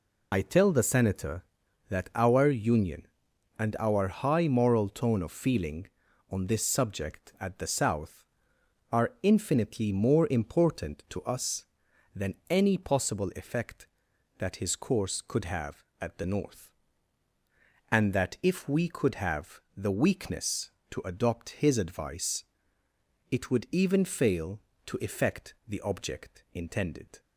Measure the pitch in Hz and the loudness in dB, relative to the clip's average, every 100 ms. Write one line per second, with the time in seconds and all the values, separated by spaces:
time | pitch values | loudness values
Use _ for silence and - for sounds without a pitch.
0 | _ _ _ 98 - 175 202 139 - 131 | _ _ _ -2 4 4 6 4 4 4
1 | 113 90 73 85 _ _ _ _ _ 95 | 4 2 -6 -8 _ _ _ _ _ -4
2 | - 117 117 127 143 127 107 117 92 71 | -4 2 4 6 4 2 2 2 2 -4
3 | - _ _ _ _ - 110 - 110 104 | -14 _ _ _ _ -6 -4 -2 0 2
4 | 95 - 135 160 165 123 120 117 101 - | 0 -2 0 2 2 4 4 4 0 -2
5 | 120 107 82 - 135 120 80 78 92 _ | 0 0 -2 -2 0 0 -2 -8 -12 _
6 | _ _ _ 95 92 110 - - 117 - | _ _ _ -6 -2 -2 0 0 -2 -4
7 | 76 - - _ 95 - 82 - 139 80 | -10 -10 -20 _ -10 -8 -6 0 0 0
8 | 78 - _ _ _ _ _ _ _ 117 | -6 -18 _ _ _ _ _ _ _ 0
9 | 117 - 196 214 - 135 104 - 107 98 | 0 0 4 4 4 0 0 -2 -2 2
10 | 117 156 165 123 107 - 170 - 78 76 | 4 4 4 0 0 2 2 0 -10 -10
11 | _ - - 127 - - _ _ _ _ | _ -8 -6 -4 -4 -8 _ _ _ _
12 | _ 95 98 - _ 185 202 190 - 135 | _ -6 -6 -6 _ 2 4 2 0 0
13 | - 101 95 - - 123 - - - _ | 0 -4 -4 -6 -6 -6 -6 -14 -20 _
14 | _ _ _ _ 92 - 92 - - 123 | _ _ _ _ -8 -4 -6 -6 0 0
15 | 98 - - 120 82 87 73 - _ _ | 0 -6 -4 -4 -4 -6 -8 -12 _ _
16 | 87 - 87 98 - - - _ _ _ | -10 -6 -4 -4 -6 -14 -20 _ _ _
17 | _ _ _ _ _ _ _ _ _ 113 | _ _ _ _ _ _ _ _ _ 2
18 | 104 95 90 - 180 180 - 147 170 - | 4 2 0 0 0 0 -2 0 -2 0
19 | 139 - 95 76 - - _ - 101 98 | -2 0 -2 -4 -6 -20 _ -6 -2 2
20 | 170 185 - - - - - _ _ - | 2 2 -6 -6 -4 -6 -8 _ _ -8
21 | 95 90 120 110 - - 147 123 85 - | -8 0 0 0 -10 0 2 2 -2 -6
22 | 73 80 - - _ _ _ _ _ _ | -10 -6 -6 -6 _ _ _ _ _ _
23 | _ _ _ 123 - 123 - 175 185 196 | _ _ _ -6 0 -2 0 0 2 2
24 | 185 - 120 87 80 104 _ _ - - | 0 2 2 2 -4 -10 _ _ -10 -6
25 | 104 - 117 - - _ - 101 104 95 | -6 0 -2 -2 -20 _ -10 -6 -4 -6
26 | - 65 - _ _ 90 85 - 90 71 | -8 -10 -14 _ _ -10 -6 -4 -4 -6
27 | - - _ | -16 -20 _